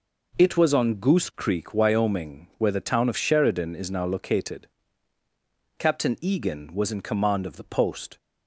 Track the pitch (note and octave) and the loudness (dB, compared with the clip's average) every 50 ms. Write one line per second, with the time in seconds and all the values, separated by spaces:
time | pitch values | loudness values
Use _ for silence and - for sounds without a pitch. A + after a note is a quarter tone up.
0 | _ _ _ _ _ _ - - F3 F3+ - E3+ E3+ D3 C#3+ C3 A#2+ A#2 A2 G2 | _ _ _ _ _ _ 4 4 4 4 6 2 4 4 4 2 2 2 0 2
1 | G2 B2+ E3 F3+ - - _ - - A#2 F#2 E2+ - - - G#2+ G#2+ G#2+ A2 A2+ | 4 4 4 4 2 -2 _ -4 -2 -2 -2 -2 -4 -4 0 2 4 4 4 4
2 | A2+ G#2+ G2+ F2+ D#2+ D2+ C#2 D2 F2 _ _ _ A2 G#2 G2 G2 - - C3 A#2 | 2 2 0 -2 -4 -6 -12 -16 -20 _ _ _ 0 2 2 0 -2 0 0 0
3 | B2 B2 A2 - - - D3+ D3+ D3 A#2+ F#2+ F2+ E2+ E2 E2+ D#2+ F#2 F2+ F#2+ F#2 | 0 0 -2 -4 0 2 2 4 4 2 0 0 -4 -6 -6 -8 -8 -6 -4 -4
4 | F2+ F2+ F#2 F#2+ - - A#2 G2 - - E2+ C#2 - _ _ _ _ _ _ _ | -2 -4 -4 -6 -4 -2 -2 -2 -2 -6 -12 -14 -16 _ _ _ _ _ _ _
5 | _ _ _ _ _ _ _ _ _ _ _ _ _ _ _ _ - D#3 D3+ - | _ _ _ _ _ _ _ _ _ _ _ _ _ _ _ _ -2 -2 -2 0
6 | - C3+ A#2 - - F#3 G3 E3+ G#2+ F#2+ D2+ D2 D2 D2+ E2 G2 G#2 G2+ A2+ G2+ | -2 -2 -2 -2 -4 -4 -4 -2 -4 -4 -6 -6 -12 -8 -4 -4 -2 -2 -4 -8
7 | - - G#2+ G2+ G#2 G#2 G2+ G2 F#2 F2 - - - _ - - A#2 F2+ D#2+ - | -6 -4 -2 0 0 0 0 0 -4 -6 -10 -12 -16 _ -2 -2 -2 -2 -2 -10
8 | - - - _ _ _ _ _ _ | -16 -16 -20 _ _ _ _ _ _